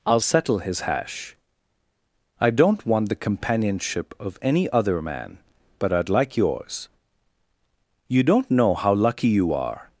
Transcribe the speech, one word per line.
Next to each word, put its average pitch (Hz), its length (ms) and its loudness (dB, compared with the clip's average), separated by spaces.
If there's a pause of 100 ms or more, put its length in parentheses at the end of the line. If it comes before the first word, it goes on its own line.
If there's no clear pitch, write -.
I'll 117 140 4
settle 127 400 0
his 92 220 -6
hash." - 540 -8 (1040)
"I 120 100 4
don't 165 360 2
want 110 240 0
the 101 60 -2
companionship 104 1040 -4
of 98 220 -10
any 156 280 -2
other 101 320 0
man, 64 380 -10 (400)
but 98 140 0
I'd 87 160 0
like 123 280 0
yours." - 520 -4 (1200)
"You 127 160 2
don't 202 280 4
know 120 220 4
how 101 200 0
lucky 117 360 2
you 92 240 2
are. 65 360 -6 (100)